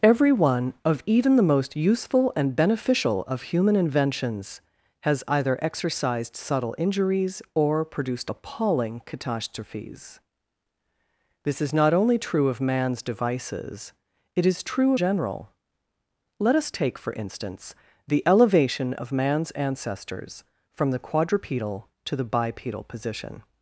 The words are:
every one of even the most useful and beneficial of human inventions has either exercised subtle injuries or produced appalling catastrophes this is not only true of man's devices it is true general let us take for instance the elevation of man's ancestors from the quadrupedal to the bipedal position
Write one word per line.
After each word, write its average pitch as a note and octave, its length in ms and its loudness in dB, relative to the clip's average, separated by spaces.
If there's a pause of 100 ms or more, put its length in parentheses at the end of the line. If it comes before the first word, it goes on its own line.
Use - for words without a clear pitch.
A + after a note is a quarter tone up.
every A#3 280 6
one C3 420 2 (100)
of D#3 220 0
even B3 300 4
the B3 80 6
most C#3+ 320 2
useful A#3 600 2
and C#3 200 0
beneficial E3 720 2
of C3 180 -4
human G3 320 2
inventions C#3 840 0 (420)
has D3 260 0
either C#3 360 0
exercised B2+ 720 -4
subtle A#2+ 440 -2
injuries F#3+ 640 0 (120)
or D#3 320 2
produced B2+ 460 -4
appalling A#2+ 720 -2
catastrophes - 1200 -10 (1200)
this C#3+ 180 -4
is C#3+ 120 -2
not D#3 200 4
only A3+ 240 2
true D3 300 0
of B2+ 140 -2
man's C3 420 0
devices A#2+ 880 -6 (440)
it F3 100 2
is F#3 160 2
true C4 320 2
general F3+ 560 -2 (920)
let A3+ 160 4
us D4+ 140 0
take - 280 -2
for - 140 -6
instance - 640 -10 (300)
the D3 200 0
elevation F3 680 4
of B2+ 180 -8
man's C#3 400 0
ancestors C3 920 -6 (280)
from C#3 200 0
the B2+ 80 -2
quadrupedal C3 880 -2 (160)
to C#3+ 100 -4
the B2+ 80 -2
bipedal A#2 600 -4
position - 600 -10 (180)